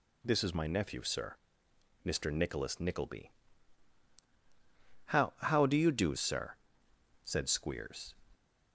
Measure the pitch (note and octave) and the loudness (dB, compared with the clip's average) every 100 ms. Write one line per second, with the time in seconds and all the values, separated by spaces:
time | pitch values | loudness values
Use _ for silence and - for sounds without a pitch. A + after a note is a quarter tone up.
0 | _ _ A#2 A#2 G2 E2 D#2 F2+ G2+ B1 | _ _ 0 2 2 0 0 0 -2 -6
1 | - - G#1+ - _ _ _ _ _ _ | -4 -4 -6 -12 _ _ _ _ _ _
2 | F2+ E2+ D#2+ D#2 E2+ D2+ C2+ - F2 - | -4 -2 -2 0 0 0 -4 -2 -2 -2
3 | C#2 A1 G1+ - _ - - - - _ | -6 -8 -14 -20 _ -20 -20 -20 -20 _
4 | _ - _ _ - - - - - - | _ -20 _ _ -20 -20 -20 -20 -20 -18
5 | - D3+ A#2+ - B2 D3+ C#3 D3 E3 B2 | 0 2 2 -2 0 4 6 6 4 4
6 | E2+ C2+ - B1+ - - _ _ _ _ | 2 2 -2 -2 -6 -12 _ _ _ _
7 | _ _ - F2+ C#2+ - - B1 G#1+ - | _ _ -4 -2 0 -2 -2 -6 -10 -12
8 | - - - - _ _ _ | -16 -18 -20 -20 _ _ _